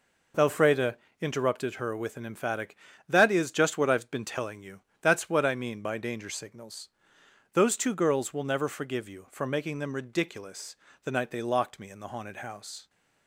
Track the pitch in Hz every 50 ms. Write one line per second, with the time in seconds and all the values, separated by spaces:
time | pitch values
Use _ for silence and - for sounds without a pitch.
0 | _ _ _ _ _ _ - - 147 143 - - 160 147 143 131 127 120 117 _
1 | _ _ _ _ 165 147 123 139 127 131 123 - - 123 110 - 123 117 110 110
2 | 117 113 - 123 117 113 110 - - 117 113 107 107 - - _ - - - -
3 | _ - 156 180 208 220 202 175 156 135 - - 160 156 - - 143 135 131 120
4 | 117 _ - 123 110 - - 131 120 104 107 104 98 98 98 101 _ _ _ _
5 | - 160 170 165 - - 170 151 139 135 131 123 123 120 110 104 104 107 113 113
6 | 107 120 117 110 104 101 - - 117 104 - 117 117 110 - - - _ _ _
7 | _ _ _ _ _ _ _ _ _ _ _ 175 190 240 - - - 254 208 165
8 | 175 156 139 135 120 - - 143 143 139 135 139 151 139 - - 147 127 127 120
9 | 107 104 98 92 95 _ - - 143 127 139 151 147 160 151 143 147 143 135 135
10 | 131 123 120 170 165 170 - 104 98 98 92 - - - - _ _ - - _
11 | _ 143 131 127 123 120 - 117 113 120 123 123 117 - - - 104 98 98 104
12 | 104 107 120 117 107 104 98 - - 117 107 104 - - - - - _ _ _
13 | _ _ _ _ _